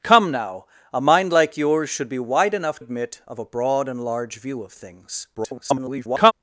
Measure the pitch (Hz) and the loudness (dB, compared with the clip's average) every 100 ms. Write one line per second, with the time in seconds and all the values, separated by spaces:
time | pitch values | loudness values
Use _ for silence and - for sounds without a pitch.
0 | - 226 185 131 104 92 _ _ _ 127 | 8 6 6 -4 -6 -10 _ _ _ 0
1 | 139 170 190 165 156 151 147 156 147 - | 4 4 4 4 2 0 0 0 -2 -6
2 | 123 127 120 135 202 202 160 151 120 120 | -6 -6 -2 0 0 0 -4 -8 -10 -6
3 | 120 - - 120 107 120 127 135 135 123 | -6 -8 -14 -12 -8 -4 -2 -2 -2 -6
4 | 120 117 120 113 127 131 98 - 95 90 | -4 -4 -6 -10 -10 -10 -12 -16 -20 -20
5 | 95 - - - 110 123 - 135 131 135 | -14 -14 -12 -8 -8 -8 -4 -4 -4 -10
6 | 117 127 226 - | -4 4 4 4